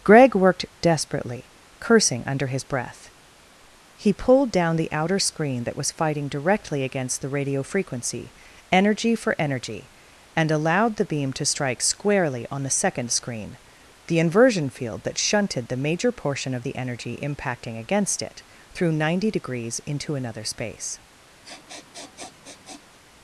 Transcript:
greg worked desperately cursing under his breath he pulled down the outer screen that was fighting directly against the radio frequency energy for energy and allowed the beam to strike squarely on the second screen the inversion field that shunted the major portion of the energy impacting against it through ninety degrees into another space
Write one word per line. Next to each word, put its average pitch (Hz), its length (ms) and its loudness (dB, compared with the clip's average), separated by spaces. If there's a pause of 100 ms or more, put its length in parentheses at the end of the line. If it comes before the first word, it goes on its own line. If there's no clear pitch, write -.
greg 233 300 10
worked 185 320 4 (160)
desperately 139 680 -2 (280)
cursing 202 460 4
under 135 220 -2
his 131 160 -4
breath - 480 -8 (840)
he 202 180 2
pulled 254 380 4
down 165 240 2
the 160 160 -2
outer 165 280 0
screen 135 460 -2
that 117 100 -6
was 143 160 -4
fighting 151 360 -2
directly 147 560 0
against 131 380 -4
the 139 80 -6
radio 139 320 -2
frequency 127 720 -6 (380)
energy 208 420 4
for - 240 0
energy 127 540 -4 (440)
and 160 140 2
allowed 165 460 2
the 202 100 0
beam 143 280 -2
to 151 120 -6
strike 131 380 -2
squarely 165 680 0
on 139 140 -6
the 135 60 -4
second - 420 -2
screen 107 460 -6 (480)
the 170 140 2
inversion 175 500 4
field 113 360 -8
that - 120 -4
shunted 196 520 0
the 127 80 -4
major 165 360 0
portion 135 400 -4
of 123 120 -6
the 135 120 -6
energy 123 480 -8
impacting 127 560 -8
against 185 420 0
it - 220 -12 (300)
through 175 180 0
ninety 160 400 0
degrees 123 560 -6
into 147 300 -4
another 117 260 -6
space - 560 -8 (2250)